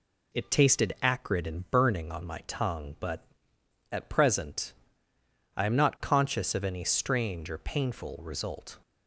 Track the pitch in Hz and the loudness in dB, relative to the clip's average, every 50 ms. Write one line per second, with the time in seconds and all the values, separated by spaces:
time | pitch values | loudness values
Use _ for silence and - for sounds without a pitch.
0 | _ _ _ _ _ _ _ 123 - - - - 143 135 - - 113 92 - - | _ _ _ _ _ _ _ -6 -4 0 4 6 6 6 6 4 2 0 0 0
1 | - 127 127 - _ - 98 90 85 82 80 87 92 _ - 127 131 127 101 85 | 0 0 0 0 _ 0 0 0 0 -2 -4 -6 -4 _ 4 4 4 4 2 0
2 | 80 80 80 80 80 85 82 80 - - - - 117 95 85 78 73 71 73 - | -4 -6 -8 -8 -6 -6 -8 -8 -8 -10 -4 -2 -2 -2 -2 -4 -6 -10 -8 -6
3 | - 90 82 - - _ _ _ _ _ _ _ _ _ _ _ _ _ - 104 | -6 -6 -6 -6 -10 _ _ _ _ _ _ _ _ _ _ _ _ _ -8 -8
4 | - _ - - 151 131 107 - 80 73 - - - - - _ _ _ _ _ | -8 _ 4 4 6 6 4 0 -4 -6 -8 -8 -8 -8 -12 _ _ _ _ _
5 | _ _ _ _ _ _ _ _ _ _ _ - 98 107 117 135 151 139 - _ | _ _ _ _ _ _ _ _ _ _ _ -2 0 2 4 4 2 2 0 _
6 | - - - 139 139 139 - 110 92 - - 101 95 95 92 90 90 - - - | 0 2 2 2 4 2 -2 -4 -4 -2 -2 -2 -2 -2 -4 -4 -2 -2 -2 -2
7 | - - 135 123 117 104 92 82 78 76 82 78 _ - - 147 135 127 117 - | 0 0 0 0 0 -2 -4 -6 -6 -6 -8 -6 _ -4 -2 -2 -2 -2 -4 -6
8 | - 73 - - 82 82 76 - - 98 76 - - - - - _ _ _ _ | -8 -8 -8 -8 -8 -8 -6 -6 -4 -6 -6 -8 -12 -18 -20 -20 _ _ _ _
9 | _ | _